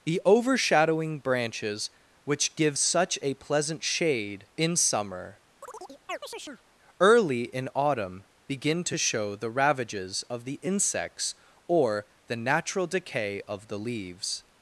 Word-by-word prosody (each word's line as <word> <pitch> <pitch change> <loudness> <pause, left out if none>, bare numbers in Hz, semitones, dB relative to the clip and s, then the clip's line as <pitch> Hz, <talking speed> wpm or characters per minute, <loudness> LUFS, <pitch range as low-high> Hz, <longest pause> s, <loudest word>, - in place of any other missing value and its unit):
The 165 +5 0
overshadowing 160 - +4
branches, 115 -5 -2 0.3
which 145 +1 0
give 150 -3 +1
such 175 +4 +3
a 140 -1 -2
pleasant 150 +2 -2
shade 100 - -1
in 165 +2 +1
summer, 95 - +1 1.6
early 185 - +6
in 130 +2 -6
autumn 115 -10 -1 0.2
begin 150 +6 -2
to 170 - -2
show 105 -9 0
the 115 +3 -6
ravages 115 -7 0
of 120 -1 -10
the 135 +2 -7
insects 195 +5 -1 0.3
or 105 - +2 0.2
the 120 - -4
natural 155 - 0
decay 160 - -4
of 105 +1 -10
the 105 - -8
leaves." 105 -6 -6
135 Hz, 120 wpm, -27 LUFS, 105-160 Hz, 1.6 s, early